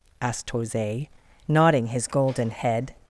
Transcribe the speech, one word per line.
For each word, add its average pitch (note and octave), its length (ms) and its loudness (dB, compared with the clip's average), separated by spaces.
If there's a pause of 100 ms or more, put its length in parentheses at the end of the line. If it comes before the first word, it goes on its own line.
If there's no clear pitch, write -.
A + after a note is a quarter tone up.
(200)
asked - 280 -4
Jose, A2+ 600 -4 (400)
nodding D3+ 380 6
his A#2+ 200 -4
golden C3 440 0
head. A#2+ 420 -2 (180)